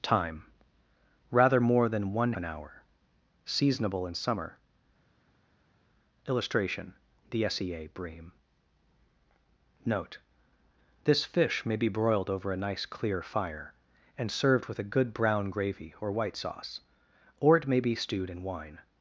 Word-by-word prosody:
Time. 85 -8 0 0.8
Rather 125 +1 +7
more 120 0 +5
than 105 -3 -2
one 120 +2 +2
an 85 - -5
hour. 80 -2 -11 0.6
Seasonable 105 -10 +1
in 85 - -10
summer. - - -3 1.7
Illustration: - - -1 0.4
THE 115 -2 0
S 105 - 0
E 90 -3 -4
A 80 -1 -10
BREAM. 80 -1 -12 1.5
Note. - - -3 0.8
This 145 -1 +5
fish 165 -7 +1
may 110 -1 0
be 115 +1 +2
broiled 110 -2 +1
over 95 0 -2
a - - -3
nice 100 0 -3
clear - - -3
fire, - - -5 0.4
and 115 -4 -4
served 130 +2 +3
with - - -9
a 100 0 -5
good 130 0 +2
brown 105 -3 +1
gravy 95 -5 -4
or 105 -1 -3
white 110 0 -2
sauce, - - -7 0.6
or 155 +3 +9
it 160 -4 -1
may 130 -2 +4
be 120 -2 0
stewed 95 -5 -3
in 90 0 -10
wine. 80 -5 -8
105 Hz, 140 wpm, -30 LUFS, 95-120 Hz, 1.7 s, or